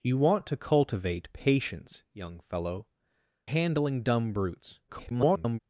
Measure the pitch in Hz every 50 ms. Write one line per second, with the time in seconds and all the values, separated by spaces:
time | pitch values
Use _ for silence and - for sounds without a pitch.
0 | - 127 127 135 143 160 202 202 - - 151 - - - 151 147 143 - - 98
1 | 92 90 87 87 - - - - - 139 139 139 - - - 82 - - - -
2 | _ _ _ 107 90 85 85 87 _ _ 90 87 85 87 90 101 110 _ _ _
3 | _ _ _ _ _ _ _ _ _ - 131 160 170 170 156 147 147 143 135 127
4 | 110 123 120 117 117 113 101 101 95 87 - _ _ - - _ _ _ - -
5 | - - 120 120 135 156 190 175 160 117 117 113 _